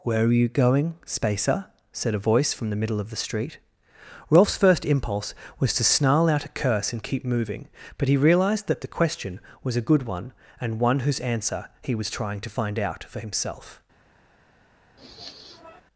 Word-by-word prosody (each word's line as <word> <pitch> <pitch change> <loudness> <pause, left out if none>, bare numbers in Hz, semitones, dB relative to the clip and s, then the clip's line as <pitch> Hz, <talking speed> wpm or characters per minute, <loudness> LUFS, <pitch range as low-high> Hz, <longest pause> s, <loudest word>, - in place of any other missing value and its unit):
"Where 115 -2 +1
are 115 - +3
you 120 0 +4
going, 140 +6 +2
Spacer?" 110 - -1 0.3
said 115 -3 -2
a 105 +2 -2
voice 120 +6 +4
from 110 -3 -5
the - - -2
middle 110 0 -2
of 105 +2 -7
the 110 - -3
street. - - -5 0.7
Rolf's 180 +6 +7
first 185 -4 +5
impulse 110 -8 -1 0.2
was - - +1
to - - +2
snarl 145 +4 +5
out 150 -2 +2
a 155 - -12
curse 120 -8 -1
and 115 -2 -7
keep 135 - -4
moving, 120 -4 -3 0.3
but 140 - 0
he 140 +1 +4
realized 185 +9 +4
that - - -2
the - - -8
question 155 - -2 0.2
was 125 -2 -3
a 120 -1 -2
good 150 -3 +4
one 100 +2 -8 0.3
and 115 -2 -4
one 120 +3 +2
whose 140 +1 0
answer 120 -4 -3
he 125 - -2
was 110 -2 -3
trying 105 -2 -5
to 115 - -8
find 105 0 -3
out 100 - -4
for - - -11
himself. 105 -4 -6
120 Hz, 180 wpm, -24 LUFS, 110-145 Hz, 0.7 s, Rolf's